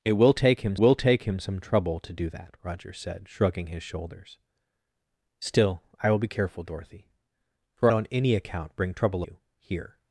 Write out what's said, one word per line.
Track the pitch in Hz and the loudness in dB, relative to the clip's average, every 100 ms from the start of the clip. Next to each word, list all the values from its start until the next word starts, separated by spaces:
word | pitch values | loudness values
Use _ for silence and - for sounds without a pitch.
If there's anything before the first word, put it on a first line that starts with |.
"It | 117 | 0
will | 104 123 | 6 6
take | 139 127 127 | 6 2 2
him | 107 | -2
will | 95 117 | 4 4
take | 135 127 123 | 4 2 2
him | - 95 | 0 -4
some | - 95 | -4 -8
trouble | - 104 87 82 | 0 0 0 -6
to | - | -8
do | 85 85 | -6 -6
that," | - - _ | -8 -18 _
Roger | 90 85 - | -12 -10 -14
said, | - - 92 95 | -14 -10 -12 -14
shrugging | - 95 90 82 | 0 0 0 -10
his | 82 | -10
shoulders. | - - 85 92 92 - _ _ _ _ _ _ _ _ _ _ | -10 -10 -10 -14 -20 -20 _ _ _ _ _ _ _ _ _ _
"Still, | - - 101 90 _ _ | -2 2 2 0 _ _
I | 107 | 0
will | 107 | 0
be | 107 | -2
careful, | - 95 - | -4 -4 -6
Dorothy, | 85 78 78 101 _ _ _ _ _ _ _ _ | -12 -12 -14 -20 _ _ _ _ _ _ _ _
for | 120 | 4
on | 110 107 | 4 0
any | 127 131 | 0 2
account | 107 - 90 78 - | 2 0 -8 -8 -6
bring | 92 | -6
trouble | - 107 90 | 0 -2 -2
you, | 87 - _ _ | -6 -12 _ _
here. | _ 87 - _ _ | _ -8 -8 _ _